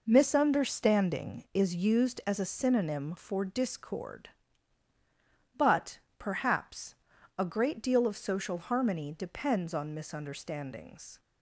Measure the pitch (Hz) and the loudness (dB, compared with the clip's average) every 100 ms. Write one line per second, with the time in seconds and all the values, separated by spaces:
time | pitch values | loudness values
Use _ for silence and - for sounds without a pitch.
0 | - 240 285 285 294 285 269 - 220 208 | 8 6 8 4 4 4 0 2 4 4
1 | 185 156 - 101 - 190 196 175 202 226 | 2 -2 -6 -10 -4 0 0 2 2 4
2 | 247 - - 202 185 - 254 240 160 147 | 2 0 -4 -2 -4 -2 2 2 0 -4
3 | 143 170 - 190 190 247 254 - - - | -6 -8 -4 -4 -2 -2 -4 -4 -8 -8
4 | 55 52 - _ _ _ _ _ _ _ | -8 -14 -20 _ _ _ _ _ _ _
5 | _ _ _ _ _ - 285 147 - - | _ _ _ _ _ 2 4 4 0 -20
6 | _ _ 214 190 254 170 - - - _ | _ _ -6 -2 0 -2 -4 -16 -16 _
7 | _ _ - - 180 214 262 240 254 254 | _ _ -14 -6 -4 0 -2 -2 2 2
8 | 240 202 - 190 196 175 - 247 240 170 | 2 -2 -4 -4 -4 -8 -2 0 0 -2
9 | 143 156 180 - 285 208 165 160 147 151 | -6 -8 -10 -6 -2 -2 -2 -4 -6 -8
10 | 151 151 143 139 - 147 139 117 78 - | -8 -10 -8 -10 -8 -8 -8 -12 -16 -18
11 | - - _ _ | -20 -20 _ _